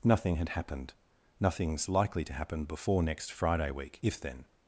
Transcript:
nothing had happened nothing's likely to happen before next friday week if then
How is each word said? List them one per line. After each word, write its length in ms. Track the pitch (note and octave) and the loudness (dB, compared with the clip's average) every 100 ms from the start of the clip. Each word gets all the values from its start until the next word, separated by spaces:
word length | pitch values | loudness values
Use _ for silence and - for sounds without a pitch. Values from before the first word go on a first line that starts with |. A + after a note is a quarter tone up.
nothing 340 | A#2 A2+ F#2+ E2 | 6 6 4 0
had 120 | E2+ | 0
happened 460 | - - C#2 C2 - _ _ _ _ | -4 -4 -8 -10 -16 _ _ _ _
nothing's 480 | G2 - E2+ D#2 - | 0 2 -2 -2 2
likely 360 | F#2+ G#2 F2 | 2 2 0
to 100 | D2 | -4
happen 320 | D#2 D#2 D#2+ | -4 -4 -4
before 380 | D2+ D#2 - F#2+ | -4 -4 2 4
next 280 | E2 D2+ - | 2 -2 -8
friday 380 | - E2 E2 D2+ | -2 0 2 0
week 320 | C#2 C#2+ - | -4 -10 -2
if 200 | A2+ - | -2 -2
then 240 | C#2+ B1+ C#2 _ | -8 -10 -16 _